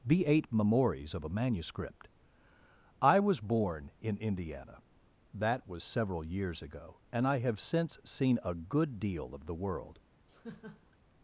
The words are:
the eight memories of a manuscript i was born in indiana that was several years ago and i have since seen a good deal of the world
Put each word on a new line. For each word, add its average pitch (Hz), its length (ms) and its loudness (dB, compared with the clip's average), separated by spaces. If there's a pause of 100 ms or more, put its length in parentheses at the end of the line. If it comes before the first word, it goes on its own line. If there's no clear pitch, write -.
the 170 220 4
eight 151 260 4
memories 104 600 2
of 85 100 -6
a 76 60 -6
manuscript 95 760 -4 (960)
i 156 160 8
was 202 200 2
born 95 640 0
in 107 180 -2
indiana 90 640 -4 (540)
that 110 340 0
was 87 160 -8
several 95 400 -2
years 90 380 -4
ago 76 400 -14 (100)
and 120 160 2
i 139 120 2
have 117 200 -2
since - 460 -2
seen 131 360 2
a 90 120 -2
good 123 440 -2
deal 82 360 -4
of 69 120 -12
the 87 80 -6
world 82 460 -4 (1200)